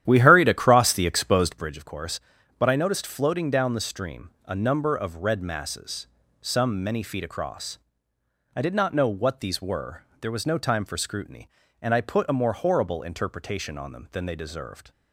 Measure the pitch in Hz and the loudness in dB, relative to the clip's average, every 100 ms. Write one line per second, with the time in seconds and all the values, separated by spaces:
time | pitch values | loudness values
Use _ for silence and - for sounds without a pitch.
0 | - 123 131 180 139 98 - 123 113 - | 6 8 10 10 8 4 8 8 6 2
1 | 87 - - 95 85 - 80 73 - 73 | 0 0 2 4 4 -2 -10 -10 -14 -12
2 | 80 - _ _ _ _ 120 135 180 196 | -10 -10 _ _ _ _ 2 2 0 -4
3 | - - 143 170 156 131 127 117 - - | -8 -2 -2 0 0 0 0 -2 -6 -8
4 | 90 62 - _ - 98 113 151 151 147 | -10 -10 -18 _ -8 -2 0 0 0 -2
5 | 95 82 101 107 90 78 73 - - - | -4 -2 -2 -2 -4 -6 -8 -10 -10 -12
6 | - _ _ _ - 123 127 98 95 117 | -14 _ _ _ -4 0 0 -2 -4 -6
7 | 101 101 82 - 71 52 - - _ _ | -6 -10 -8 -8 -8 -10 -14 -16 _ _
8 | _ _ _ _ _ 123 151 202 190 147 | _ _ _ _ _ -6 -2 0 0 2
9 | 127 98 127 - 98 85 92 87 62 78 | 0 2 -2 -2 -6 -6 -4 -4 -6 -14
10 | _ _ 113 113 151 160 - 110 98 85 | _ _ -8 -4 -2 -2 0 0 -2 -6
11 | - 104 - - - _ _ _ 117 117 | -6 -6 -8 -16 -20 _ _ _ 0 0
12 | 120 202 196 135 120 101 175 175 92 85 | 2 -2 0 0 0 0 0 0 0 -4
13 | 76 85 98 - - 98 - 71 69 62 | -6 -6 -6 -6 -8 -6 -6 -8 -10 -12
14 | - 92 90 80 78 80 62 50 - _ | -10 -6 -6 -6 -8 -10 -10 -14 -20 _
15 | _ | _